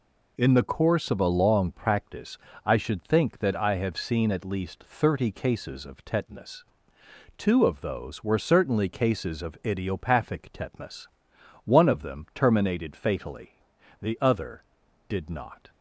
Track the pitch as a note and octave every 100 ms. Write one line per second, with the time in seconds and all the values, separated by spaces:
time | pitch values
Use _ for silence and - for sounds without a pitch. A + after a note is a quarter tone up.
0 | _ _ _ - B2+ B2 - - D#3+ E3+
1 | - G2 F2+ F2 G2 G#2+ F2+ - - G#2
2 | _ - - - - - - A2+ - G2+
3 | _ D#3+ C3+ - G2+ F2+ G#2 F#2+ F#2 F2
4 | - A#2 A2 F#2+ F#2+ G2 F2+ - - -
5 | D#3 C#3+ A#2+ - C3 A#2 - C2+ C#2+ -
6 | - G#2+ - - - - _ _ _ _
7 | - - - - - B3+ B2+ D2+ D2+ B1
8 | B1 - G#2+ G#2+ - F3 D#3 A2+ F#2+ -
9 | A2+ A2 F2 D#2 E2 - A2 F#2 F#2 F#2+
10 | - B2 - E2+ - - - - C#3+ -
11 | - _ _ _ - - - C3 E3+ D#2
12 | D2 C#2 - - C3 A2 G2+ F2 D#2 -
13 | A2+ F#2+ D#2+ B1 - _ _ _ _ _
14 | A2 A2+ C3 G#2+ C2 - _ _ _ _
15 | _ G2+ D2+ D#2+ - - - _